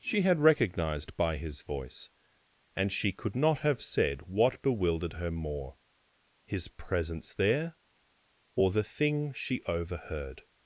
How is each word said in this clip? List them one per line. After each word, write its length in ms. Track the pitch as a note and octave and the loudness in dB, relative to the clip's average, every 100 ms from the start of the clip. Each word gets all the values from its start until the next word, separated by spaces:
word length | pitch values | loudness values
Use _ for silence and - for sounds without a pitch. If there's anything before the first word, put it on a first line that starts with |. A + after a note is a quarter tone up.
She 180 | - G#3 | 0 2
had 180 | F#3 E3+ | 4 6
recognized 760 | D#3 D3+ G#2+ - D#2+ D2+ - | 6 6 0 0 0 0 -4
by 220 | - E2+ D#2 | -2 0 0
his 240 | D#2+ - | -4 -8
voice, 480 | - C#2 B1+ - - _ _ _ _ _ _ | -4 -4 -4 -10 -12 _ _ _ _ _ _
and 160 | - G2 | -2 -2
she 200 | - G#2 | 0 -2
could 260 | - G#2+ | -2 -4
not 240 | B2 D3+ D3+ | 0 0 2
have 240 | D3+ C3+ | 0 -2
said 400 | - - D#2+ C#2 | -2 0 0 0
what 400 | - G2 B2 - | -4 2 2 4
bewildered 540 | C#3 A2+ F2+ E2 E2+ | 0 2 2 2 -2
her 160 | D#2+ F2 | -4 -4
more: 480 | E2 D#2 D2 C2+ - _ _ _ _ _ _ | -2 -2 -4 -6 -12 _ _ _ _ _ _
his 240 | _ G2 - | _ -6 -6
presence 640 | - - F2+ E2 D#2+ - | -12 -2 0 0 -4 -8
there 440 | - G2 C3+ E3 - _ _ _ _ _ _ _ | 0 2 2 -2 -10 _ _ _ _ _ _ _
or 160 | - F#2+ | 2 4
the 120 | G2+ | 2
thing 500 | G#2 - D3 D3 D3 | -2 0 0 0 -4
she 300 | C3 - C3 | -6 -4 -4
overheard. 800 | - E2+ E2+ E2+ - D#2 C#2 C2 _ _ | -2 -2 -2 -6 -4 -6 -6 -10 _ _